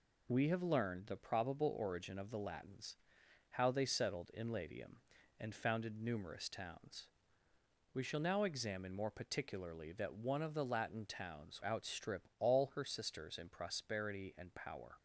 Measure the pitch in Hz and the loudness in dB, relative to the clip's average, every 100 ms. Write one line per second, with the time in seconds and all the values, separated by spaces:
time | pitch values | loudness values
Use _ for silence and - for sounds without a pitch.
0 | _ _ - 123 147 180 180 147 98 90 | _ _ 2 4 4 4 4 4 4 -2
1 | 101 98 - 113 120 139 151 101 104 87 | -4 -6 2 4 4 2 2 2 0 0
2 | 95 98 101 110 101 82 92 101 - - | -2 -6 -4 -2 -2 -4 -10 -12 -12 -14
3 | _ - - - _ - 127 131 135 - | _ -20 -20 -20 _ 4 4 4 2 4
4 | 110 92 87 - 113 110 78 60 50 - | 2 2 -6 -4 -2 -2 -2 -8 -10 -14
5 | _ - - _ 113 - 120 113 113 107 | _ -20 -20 _ -8 0 2 2 0 -2
6 | 113 117 87 - - - 90 82 - - | 0 0 -2 -6 -6 -6 -8 -8 -12 -14
7 | - _ _ _ _ _ _ _ _ 131 | -14 _ _ _ _ _ _ _ _ -4
8 | 123 156 165 196 208 139 113 95 92 95 | 0 0 4 4 4 2 -2 -2 -2 0
9 | 107 - 117 - 139 98 87 82 78 87 | -2 -2 -2 -2 -2 -4 -4 -4 -8 -2
10 | 95 95 120 139 160 151 131 117 107 107 | -2 0 0 2 2 0 2 2 0 -4
11 | 104 - 90 76 85 - 98 110 - - | -6 -6 -6 -6 -12 -6 0 0 -2 -4
12 | - 92 - _ 113 131 139 - 135 - | -2 -4 -4 _ 8 8 6 -2 -4 -4
13 | - - 78 - 87 - 85 - - 107 | -4 -6 -8 -8 -10 -8 -4 -4 -2 -2
14 | 107 98 95 - 90 - - 73 58 - | -2 -4 -6 -8 -12 -8 -8 -8 -10 -14